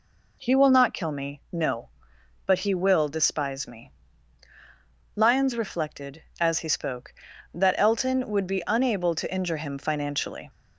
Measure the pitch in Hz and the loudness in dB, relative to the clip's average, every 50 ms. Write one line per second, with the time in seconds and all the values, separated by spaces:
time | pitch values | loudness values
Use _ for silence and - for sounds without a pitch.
0 | _ _ _ _ _ _ _ _ - - 262 269 277 269 262 254 247 - - - | _ _ _ _ _ _ _ _ 0 2 4 6 6 6 6 6 4 4 0 -4
1 | 185 160 147 143 139 139 143 147 _ _ - 170 160 143 123 117 - - _ _ | -4 -4 -4 -4 -6 -8 -10 -12 _ _ -2 0 0 0 0 -2 -6 -14 _ _
2 | - _ - - _ _ _ - _ - 190 180 - 202 190 175 180 196 190 165 | -20 _ -20 -20 _ _ _ -10 _ 0 2 2 2 -2 0 2 4 4 4 4
3 | 151 147 143 156 - - - 160 143 139 135 135 - 127 117 113 143 139 - _ | 2 0 0 -2 -2 0 0 -2 -4 -2 -4 -6 -10 -12 -12 -16 -18 -20 -20 _
4 | _ _ _ _ _ _ _ _ - - - - - - - _ _ _ _ _ | _ _ _ _ _ _ _ _ -20 -20 -20 -20 -20 -20 -20 _ _ _ _ _
5 | _ _ _ 208 214 226 254 269 269 269 247 233 220 - - 175 156 151 _ - | _ _ _ 2 2 4 4 4 2 0 0 -2 -4 -4 -2 -4 -4 -4 _ -12
6 | 139 139 139 156 - _ _ - 175 165 165 - - 156 - - - 139 127 123 | -12 -12 -12 -14 -20 _ _ 0 0 0 0 0 -4 -4 -4 -4 -4 -6 -6 -6
7 | - - _ - - - - - - _ - 175 185 190 - - 202 220 226 220 | -10 -16 _ -20 -20 -20 -20 -20 -20 _ -2 2 2 2 4 4 2 2 2 2
8 | - 262 262 262 247 - 208 202 190 175 196 196 - - 214 240 262 254 214 185 | 0 0 0 0 -2 0 -2 -2 -2 0 -4 -4 -2 -2 0 0 0 0 0 0
9 | 175 175 165 - - - 185 190 185 170 165 147 156 143 139 135 - 156 151 147 | 0 0 0 0 -4 -4 -2 -2 -2 -2 -4 -4 -4 -6 -8 -4 -4 -4 -2 -2
10 | 147 143 143 139 - - 98 67 - 143 _ _ _ _ _ | -2 -4 -4 -4 -6 -6 -8 -10 -12 -14 _ _ _ _ _